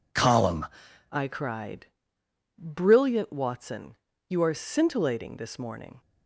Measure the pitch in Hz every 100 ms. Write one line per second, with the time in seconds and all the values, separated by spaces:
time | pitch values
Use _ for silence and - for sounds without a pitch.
0 | _ - 131 120 95 82 - - - -
1 | _ 147 135 - 139 110 107 98 - _
2 | _ _ _ _ _ _ 165 151 185 233
3 | 277 233 - 143 127 123 - 107 82 117
4 | _ _ _ 180 165 151 - - 330 254
5 | 151 117 - 113 113 - 117 113 90 127
6 | _ _